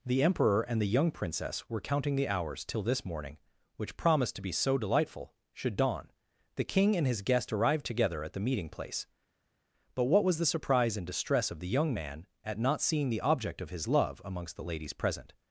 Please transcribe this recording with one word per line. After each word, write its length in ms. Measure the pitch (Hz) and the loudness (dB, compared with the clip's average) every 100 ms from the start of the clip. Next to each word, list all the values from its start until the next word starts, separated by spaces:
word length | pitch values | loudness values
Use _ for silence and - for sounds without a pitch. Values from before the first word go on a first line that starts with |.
The 200 | 123 127 | 0 4
emperor 400 | 151 185 120 101 | 4 4 4 4
and 180 | - 113 | 2 0
the 60 | 104 | 4
young 240 | 117 165 | 4 2
princess 580 | - 87 - 78 - - | 0 -4 -2 -4 -6 -6
were 120 | 113 | -6
counting 340 | - 143 143 | -2 -2 0
the 120 | 139 131 | 0 0
hours 380 | 98 80 69 | 0 -2 -6
till 160 | - 113 | -6 -2
this 240 | 101 131 | 0 -2
morning, 320 | 92 80 71 76 _ _ _ | -4 -6 -6 -12 _ _ _
which 220 | - 107 - | -8 -8 0
promised 380 | 170 151 123 | 2 2 0
to 60 | - | -2
be 100 | 95 | -6
so 280 | - 135 135 | -2 0 0
delightful, 560 | 104 123 156 - 67 _ _ | 2 2 0 -6 -12 _ _
should 220 | - 123 | -6 -4
dawn. 340 | 98 131 82 - _ _ _ _ | 0 0 -2 -8 _ _ _ _
The 80 | - | -6
king 340 | - 185 196 196 | 0 2 4 4
and 80 | |
his 160 | 139 110 | 2 0
guest 320 | 98 123 - | 2 0 2
arrived 320 | 104 117 151 | 2 2 0
together 380 | - 113 101 80 | -2 0 2 0
at 100 | 78 | -4
the 60 | 98 | -2
meeting 300 | 113 117 80 | 0 0 -2
place, 360 | - - - - _ _ _ _ _ _ _ _ | -8 -8 -8 -10 _ _ _ _ _ _ _ _
but 100 | - | -2
what 200 | 127 190 | 4 4
was 140 | 185 160 | 4 2
the 80 | 165 | 0
surprise 500 | 156 - 131 120 104 | -2 2 4 4 0
and 100 | 87 | -4
distress 460 | - - 135 - | -6 0 0 0
of 80 | 80 | -6
the 80 | 90 | -2
young 260 | 123 160 | 0 0
man 360 | 104 73 76 90 _ | -2 -4 -10 -14 _
at 140 | 107 107 | -8 -2
not 220 | 123 143 | 0 0
seeing 280 | - 156 139 | 0 0 0
the 120 | 113 | 0
object 380 | 131 147 110 - | 2 0 -2 -6
of 120 | 87 | -6
his 180 | 87 80 | -6 0
love 320 | 143 87 69 | 2 2 -4
amongst 320 | 98 90 87 | -6 -6 -6
the 80 | - | -8
ladies 300 | 87 80 78 | -6 -4 -6
present. 400 | - 101 82 65 _ _ | -2 -2 -2 -10 _ _